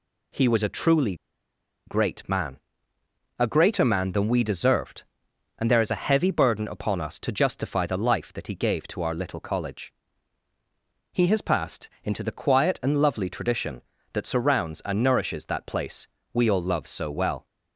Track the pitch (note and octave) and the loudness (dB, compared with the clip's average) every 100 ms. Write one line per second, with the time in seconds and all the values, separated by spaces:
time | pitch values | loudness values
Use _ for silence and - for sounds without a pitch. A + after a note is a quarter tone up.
0 | _ _ _ - B2+ A2+ G#2 - E3 E3 | _ _ _ 2 4 4 2 0 2 4
1 | A#2 F2 _ _ _ _ _ _ - G#2+ | 2 -2 _ _ _ _ _ _ -4 0
2 | G2+ - - F#2+ D2+ C2 _ _ _ _ | 0 -2 -2 -2 -2 -8 _ _ _ _
3 | _ _ _ - A#2+ D3+ F#3 - C#3 F#2+ | _ _ _ -2 0 4 4 4 2 2
4 | F#2 F#2+ G#2+ B2 A2 F#2+ B2+ G#2 C2+ - | 2 0 2 2 2 2 2 2 -2 -14
5 | - _ _ _ _ _ A2+ A#2 A2 G#2 | -20 _ _ _ _ _ 2 2 2 -2
6 | - C#3 F#3 E3+ B2+ G#2 G#2+ F#2 - F#2 | 0 2 2 2 2 2 -4 -4 -2 -2
7 | D2+ - - G#2 C#3 - G#2+ G2 F2+ F#2 | -2 -4 -6 0 -2 0 -2 -2 -2 0
8 | A#2 G2+ - - - F#2+ A2+ F2 - - | 0 0 -2 -12 -8 -2 -2 -2 -6 -4
9 | E2 E2 F2+ E2 - F#2+ D2+ - - _ | -4 -2 -6 -8 -6 -4 -4 -10 -18 _
10 | _ _ _ _ _ _ _ _ _ _ | _ _ _ _ _ _ _ _ _ _
11 | _ - F3 G#3+ - A2+ E2 - - _ | _ 0 2 2 0 0 0 -8 -12 _
12 | - G#2 G#2+ - - C3 D#3+ - C3 D3 | -6 -4 -4 -2 2 2 2 -2 -2 2
13 | D3 C3 F#2 - G2+ A#2+ E2 B1+ _ _ | 2 0 -4 -2 -2 -2 -4 -8 _ _
14 | _ G#2+ - B2 B2+ B2+ E2 D#2 - G2 | _ -6 -2 0 2 0 0 -6 -2 0
15 | B2+ B2 F2+ D#2+ - D#2 - F2+ C#2+ - | 2 0 -2 -8 -6 -6 -4 -4 -4 -6
16 | - _ _ A#2+ A#2 G2 F2 E2+ - - | -8 _ _ 0 2 2 0 -2 -2 -4
17 | D#2 D2 F#2 C#2 _ _ _ | -2 -2 -2 -2 _ _ _